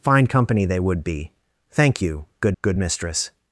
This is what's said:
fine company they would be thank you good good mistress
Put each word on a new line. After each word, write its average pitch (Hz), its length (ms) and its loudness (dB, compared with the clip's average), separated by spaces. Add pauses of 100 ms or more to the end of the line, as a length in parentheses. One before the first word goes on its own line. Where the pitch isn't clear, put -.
fine 139 260 4
company 113 380 2
they 92 140 0
would 90 240 0
be 78 280 -6 (380)
thank 143 320 0
you 78 240 -4 (140)
good 101 220 0
good 95 160 -2
mistress 87 560 -6 (180)